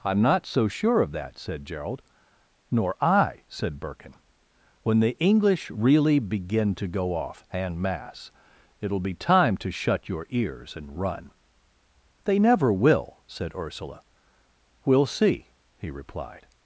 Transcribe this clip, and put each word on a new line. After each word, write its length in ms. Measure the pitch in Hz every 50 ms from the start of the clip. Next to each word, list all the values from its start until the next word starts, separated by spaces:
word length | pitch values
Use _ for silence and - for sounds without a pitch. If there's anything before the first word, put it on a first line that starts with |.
| -
"I'm 180 | 98 98 101
not 240 | 110 131 170 185 -
so 220 | - - 131 113
sure 340 | 101 - - - 220 247 208
of 100 | 110 76
that," 260 | 73 78 71 65 -
said 280 | - - - 82 73 71
Gerald. 360 | 73 82 73 73 90 123 - _ _ _ _ _ _ _ _ _ _ _ _ _ _
"Nor 240 | 123 117 101 90 - _
I," 420 | 139 160 190 202 160 80 58 - _
said 320 | _ - - 107 90 73 71
Birkin. 360 | 82 76 71 - - 80 - _ _ _ _ _ _ _ _ _ _ _ _ _ _
"When 160 | 113 110 110
the 160 | 110 117 131 _
English 500 | 160 190 214 220 202 202 190 - - -
really 500 | 80 104 110 127 143 156 147 156 147 143
begin 540 | 117 92 107 101 90 90 104 110 107 104 92
to 120 | - 104
go 260 | 90 85 98 92 90 87
off, 320 | 82 71 65 - - - _
en 280 | - 92 95 90 85 85
masse, 520 | 92 95 90 80 60 - - - - - _ _ _ _ _ _ _ _ _ _
it'll 180 | 107 98 101 95
be 140 | 90 98 90
time 440 | - - - 185 190 170 123 98
to 120 | - - 98
shut 400 | 87 - - 120 104 - _ -
your 160 | 92 80 80 _
ears 460 | 131 123 113 85 67 60 - - -
and 220 | 82 73 71 71 82
run." 320 | 95 95 78 - - - _ _ _ _ _ _ _ _ _ _ _ _ _ _ _ _ _ _ _
"They 160 | - 196 202
never 340 | 208 233 247 190 147 120 101
will," 460 | 92 107 156 143 80 62 - - _ _
said 260 | - - - 90 82 -
Ursula. 460 | 92 85 73 - - 82 69 71 - _ _ _ _ _ _ _ _ _ _ _ _ _ _ _ _ _
"We'll 200 | 139 131 135 143
see," 460 | 135 - - 220 196 120 - - _ _ _ _ _ _
he 140 | _ - 82
replied. 560 | 67 69 67 - - 90 67 57 - - _ _ _ _ _